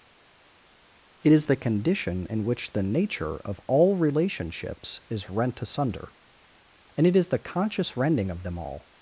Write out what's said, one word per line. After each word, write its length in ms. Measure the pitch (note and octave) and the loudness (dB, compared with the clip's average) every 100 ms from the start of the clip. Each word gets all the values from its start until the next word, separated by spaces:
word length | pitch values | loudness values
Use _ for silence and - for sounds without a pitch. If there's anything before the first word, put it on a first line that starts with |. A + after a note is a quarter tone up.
| _ _ _ _ _ _ _ _ _ _ _ _ | _ _ _ _ _ _ _ _ _ _ _ _
It 100 | - | 6
is 140 | D3+ | 6
the 120 | D3 C3 | 6 0
condition 680 | B2 G#2 B2 G3 - F#2 F2 | 2 0 2 0 -2 -4 -2
in 160 | A2 | -2
which 300 | G#2+ A#2+ - | -2 -2 -2
the 100 | G#2+ | -2
nature 540 | G2 B2+ G#3 - D#2 D#2 | 0 0 0 -4 -6 -6
of 200 | - G2+ - | -8 -10 0
all 300 | C#3 F3+ F#3+ | 4 4 4
relationships 1040 | D#3 C#3+ F#3 - E2 - - - - - - | 2 2 -2 -4 -8 -8 -10 -10 -12 -14 -8
is 220 | A2 F#2+ | -8 -4
rent 280 | G2 B2+ - | -2 -2 -2
asunder, 540 | A2+ - C3+ - - - _ _ _ _ _ _ _ - | -4 -2 -2 -4 -12 -20 _ _ _ _ _ _ _ 2
and 120 | F3 | 4
it 80 | F#3 | 4
is 140 | F3 | 2
the 100 | - | -4
conscious 580 | - F3 G#3+ - F3 - | -4 -4 -2 -2 -4 -2
rending 320 | C#3 C#3+ G2 | 2 2 0
of 140 | F2 | -4
them 160 | F2+ E2+ | -6 -8
all. 280 | C#2+ C#2 - _ | -8 -10 -14 _